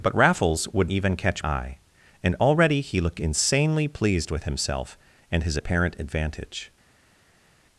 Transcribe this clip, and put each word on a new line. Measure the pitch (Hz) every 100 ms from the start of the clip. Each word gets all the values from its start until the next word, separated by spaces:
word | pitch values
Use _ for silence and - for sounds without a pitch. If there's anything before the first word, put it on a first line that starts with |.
But | 95
Raffles | 101 135 - 90 80 -
would | 95 90
even | 98 98 92
catch | 98 -
eye. | 78 69 64 65 _ _ - _
And | 90
already | - 127 151 165 143
he | 139 92
looked | 85 -
insanely | 80 71 - 139 156 156 151
pleased | - 107 90 78
with | 78
himself | - 69 - 67 64 - _ _ _
and | 87
his | 80
apparent | 73 - 87 87 -
advantage. | 78 80 78 78 - - - _ _ _ _ _ _ _ _ _ _